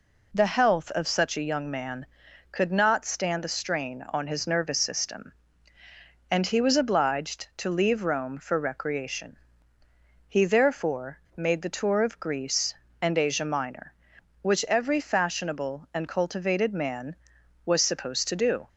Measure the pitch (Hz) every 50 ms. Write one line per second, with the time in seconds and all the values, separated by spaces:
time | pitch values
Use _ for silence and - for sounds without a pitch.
0 | _ _ _ _ _ _ - 196 208 185 - 254 254 233 185 165 - - - -
1 | 160 - - - 170 - - 151 151 151 151 147 143 147 139 131 127 131 127 127
2 | 131 _ _ _ - - - - _ _ - - 190 170 180 190 214 214 226 -
3 | - - - - 190 175 170 170 165 165 - - - - 175 151 139 127 127 127
4 | 135 - - 147 147 143 151 143 - 170 165 170 165 156 139 - - - 127 -
5 | - - - - - - _ _ _ _ _ _ _ _ _ - - - - -
6 | - - _ _ _ _ 185 180 185 - 226 233 240 269 254 294 277 233 196 165
7 | 143 135 135 139 151 - - - - _ _ - - 185 175 175 196 214 233 220
8 | 196 165 147 135 131 127 135 139 - - 175 160 147 135 131 - - 151 147 143
9 | 131 123 - - 117 120 - _ _ _ _ _ _ _ _ _ _ _ _ _
10 | _ _ _ _ _ _ - 196 196 170 196 226 254 285 262 - - 160 139 127
11 | 127 131 147 _ _ _ _ - 165 165 170 160 170 175 - - - 202 202 208
12 | 226 233 - _ - 165 147 139 131 135 - - - - - - _ _ _ _
13 | - 170 170 160 151 147 143 - 156 151 151 139 131 127 127 - - - _ _
14 | _ _ _ - _ _ _ _ - 190 202 190 - - 208 233 240 262 294 302
15 | - - - 190 180 175 - - 180 165 151 143 143 135 135 147 156 _ - 165
16 | 165 - - 185 175 175 - 190 175 190 185 185 220 226 208 175 147 135 123 123
17 | 127 139 - _ _ _ _ _ _ _ _ _ _ 170 170 165 - - 170 -
18 | - 127 131 - - - 185 180 233 247 165 101 76 _ _